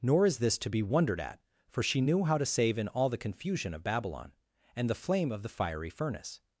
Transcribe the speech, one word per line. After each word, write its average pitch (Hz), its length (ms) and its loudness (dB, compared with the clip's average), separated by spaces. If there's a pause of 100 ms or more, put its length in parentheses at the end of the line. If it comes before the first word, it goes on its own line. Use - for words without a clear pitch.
Nor 151 240 6
is 190 140 2
this 117 200 2
to - 100 -4
be 110 120 2
wondered 110 380 2
at; 69 200 -8 (280)
for - 160 -2
she - 180 0
knew 160 220 4
how 156 140 2
to 143 80 0
save 113 320 2
in 107 120 -2
all 131 200 0
the 120 80 -2
confusion 113 560 -4
of 80 100 -10
Babylon, 90 500 -4 (420)
and 120 140 0
the 117 60 2
flame 180 360 -2
of 104 120 -6
the 110 60 -8
fiery 82 400 -4
furnace. 123 520 -8 (180)